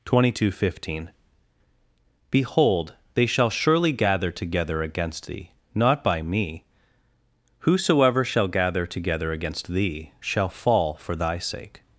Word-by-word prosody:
Twenty 125 -3 +4
two 105 -2 +1
fifteen 80 -4 -4 1.2
Behold, 125 - +2 0.2
they 120 - +4
shall 120 0 +3
surely 160 +8 +3
gather 100 - +1
together 85 -2 -3
against 80 +1 -5
thee, - - -11 0.2
not 125 +6 +3
by 85 -4 +1
me; 85 -1 -3 1.0
whosoever 150 -8 +4
shall 115 -4 +1
gather 90 -1 0
together 85 -3 -3
against 80 0 -5
thee 85 -5 -3
shall - - -1
fall 75 - +1
for 85 +2 -7
thy 80 +1 -2
sake. - - -8
90 Hz, 125 wpm, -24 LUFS, 80-120 Hz, 1.2 s, Twenty